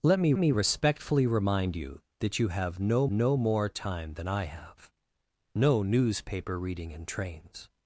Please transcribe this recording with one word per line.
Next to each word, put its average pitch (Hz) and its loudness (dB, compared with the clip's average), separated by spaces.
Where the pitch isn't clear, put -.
Let 180 4
me 165 4
me 165 4
respectfully 135 2
remind 98 0
you 69 -8
that 104 -2
you 113 2
have 90 -4
no 113 2
no 117 2
more 110 2
time 85 -6
than 85 -6
I 98 -2
have. 78 -14
No 117 2
newspaper 101 0
reading 85 -6
in 82 -12
trains! - -10